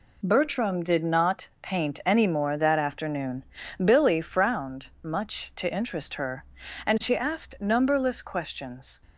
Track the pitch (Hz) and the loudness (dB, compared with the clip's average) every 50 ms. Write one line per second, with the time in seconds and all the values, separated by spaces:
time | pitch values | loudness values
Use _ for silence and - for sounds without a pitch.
0 | _ _ _ - - 180 202 262 302 294 - - 233 202 185 175 170 175 175 165 | _ _ _ -8 0 2 4 4 4 2 0 0 0 0 0 -2 2 2 2 2
1 | 160 165 165 165 170 180 190 - - - _ _ - - 190 180 156 147 139 - | 2 2 2 4 4 2 0 -2 -8 -14 _ _ -8 -4 -2 -2 -2 -2 -4 -2
2 | - 185 208 233 220 190 160 151 147 143 147 147 156 156 160 156 147 147 - - | 0 2 4 4 4 4 2 0 0 0 0 2 4 4 4 4 2 -2 -4 -4
3 | 156 151 147 143 135 131 127 131 - - - - - - - - 185 180 233 294 | -6 -4 -4 -2 -4 -4 -6 -6 -10 -14 -18 -16 -16 -14 -6 0 4 6 6 6
4 | 311 233 165 160 165 - - 185 190 233 247 175 135 135 131 131 - - - - | 6 4 4 2 -2 -2 2 2 2 2 2 -2 -4 -6 -10 -12 -14 -16 -20 -12
5 | - 160 156 190 214 - - - - - _ - - 175 - 190 233 - - 160 | -8 -4 -4 -4 -2 -2 -4 -6 -6 -6 _ -4 -4 -2 -2 -2 -4 -4 -4 -6
6 | 135 - - - 143 131 131 147 - - - - - - - - - - 220 214 | -4 -4 -4 -4 -4 -4 -6 -8 -12 -18 -20 -18 -16 -14 -14 -6 0 0 2 2
7 | - - 240 - 240 285 320 311 - - - - 208 202 220 247 262 262 285 277 | 2 2 0 0 0 -4 -2 -2 -2 -2 -4 -6 -2 0 2 2 4 2 2 2
8 | 262 254 247 - - - - 185 160 - - - 139 127 123 127 127 - - - | 2 0 -2 -2 -6 -4 -6 -4 -4 -4 -8 -8 -10 -10 -12 -8 -6 -6 -6 -6
9 | - - _ | -10 -18 _